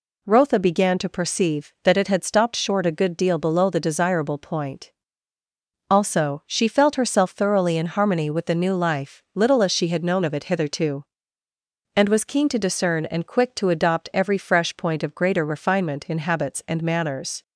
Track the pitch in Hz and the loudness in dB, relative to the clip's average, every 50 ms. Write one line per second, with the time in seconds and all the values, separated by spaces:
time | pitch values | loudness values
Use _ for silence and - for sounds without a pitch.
0 | _ _ _ _ _ 196 208 247 285 - - 208 175 180 160 - 190 185 185 185 | _ _ _ _ _ 4 4 4 6 4 2 2 2 2 2 2 2 2 2 0
1 | - 180 - - 175 - - - 196 156 151 147 - - _ _ _ 185 180 196 | -2 -6 -4 -4 -4 -4 0 0 0 0 0 -2 -6 -10 _ _ _ 2 4 4
2 | 196 196 202 180 - - - 208 226 240 - - - - 196 196 175 175 160 - | 2 0 0 -2 -2 0 2 2 2 2 -2 -4 -2 -2 0 0 0 0 0 0
3 | 190 185 170 - 185 185 175 156 160 160 160 180 185 196 180 - - 165 151 - | -2 -2 0 0 0 0 0 0 0 0 2 2 2 2 0 0 -2 -2 -2 0
4 | 175 180 185 165 151 147 147 143 - - 175 156 143 135 135 - - - _ _ | 0 0 0 0 -2 -2 -6 -8 -6 -6 -6 -6 -6 -6 -10 -14 -18 -20 _ _
5 | _ _ _ _ _ _ _ _ _ _ _ _ _ _ _ _ _ _ 196 202 | _ _ _ _ _ _ _ _ _ _ _ _ _ _ _ _ _ _ 2 2
6 | 208 - - 175 151 143 139 151 _ _ - - 233 220 - - 285 302 - - | 2 2 0 0 0 0 -4 -8 _ _ -2 0 0 2 4 4 2 4 2 0
7 | 247 - - 214 185 180 - - 202 202 208 196 180 175 165 160 160 170 - 208 | -2 0 2 2 0 0 0 -2 0 2 2 2 2 2 0 0 -2 -4 -2 0
8 | 208 208 185 160 151 151 151 165 - - 170 170 180 190 190 180 175 170 156 139 | 0 0 0 0 -2 -2 -4 -4 -2 -2 -2 0 0 0 0 0 0 -2 -2 -2
9 | 139 - - - _ _ _ 185 214 247 277 240 202 180 - - 180 165 175 165 | -6 -10 -14 -20 _ _ _ 0 2 4 4 4 4 2 0 -2 -2 -2 -2 -2
10 | 165 175 180 190 180 151 147 143 - - 185 165 156 143 - - 165 147 139 139 | -2 0 0 0 0 -2 -4 -6 -4 -4 -2 -2 -2 -4 -2 -2 -2 -2 -2 -6
11 | 143 _ _ _ _ _ _ _ _ _ _ _ _ _ _ _ _ _ _ 196 | -10 _ _ _ _ _ _ _ _ _ _ _ _ _ _ _ _ _ _ 0
12 | 208 202 214 214 - - - 277 294 285 - 226 190 185 - - 190 175 165 160 | 2 4 2 0 0 -2 -2 0 0 0 0 0 -2 -2 -2 -2 -2 0 0 -2
13 | 156 - - 170 170 - - 247 247 247 _ - 208 185 170 156 180 170 165 165 | -4 -4 -4 -6 -6 -2 0 0 0 0 _ -2 0 0 2 2 2 0 0 0
14 | _ - - 190 185 196 202 190 - - 190 175 170 - - - - 170 160 151 | _ -4 -2 -2 0 0 -2 -4 0 2 2 2 2 -2 -8 -4 -4 -2 -2 -2
15 | - 151 _ - 175 185 196 185 156 151 151 - - 190 185 196 185 156 143 143 | -4 -6 _ -2 -2 0 0 0 -2 -2 -4 -4 -2 0 0 0 0 -2 -6 -8
16 | - - 160 165 147 180 170 156 147 135 - - - - 170 165 165 165 165 170 | -6 -6 -6 -4 -2 -2 -2 -2 -2 -4 -6 -10 -8 -6 -6 -2 -2 -2 -2 -2
17 | 165 151 135 135 - - - - _ _ _ | -2 -4 -6 -6 -8 -10 -10 -12 _ _ _